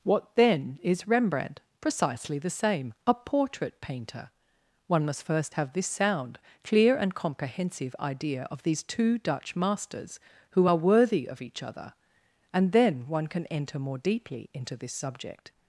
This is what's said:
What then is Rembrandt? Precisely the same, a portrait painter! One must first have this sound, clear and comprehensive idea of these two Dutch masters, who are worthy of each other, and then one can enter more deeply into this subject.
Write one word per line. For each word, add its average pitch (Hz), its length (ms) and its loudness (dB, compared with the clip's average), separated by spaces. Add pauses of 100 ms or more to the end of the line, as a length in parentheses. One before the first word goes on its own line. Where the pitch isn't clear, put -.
What - 320 0
then 151 460 4
is 180 260 0
Rembrandt? 208 540 0 (180)
Precisely 147 600 -2
the 165 100 -4
same, 151 460 -2 (100)
a 247 80 6
portrait - 680 -2
painter! 120 500 -10 (560)
One 160 180 2
must 147 180 -4
first 160 320 -2
have 139 200 -4
this 180 140 -4
sound, 160 520 -2 (240)
clear 220 320 6
and 190 180 -2
comprehensive 143 840 -6
idea 135 500 -6
of - 140 -12
these 160 180 0
two 233 360 0
Dutch - 380 -4
masters, - 640 -4 (320)
who 185 160 6
are 175 120 6
worthy 202 500 4
of 127 140 -10
each 120 220 -12
other, - 300 -12 (600)
and 185 200 4
then 180 340 4
one 156 200 -2
can 170 200 -6
enter 147 320 -4
more 135 180 -4
deeply 165 560 -4
into 127 240 -8
this 120 160 -10
subject. - 600 -10 (160)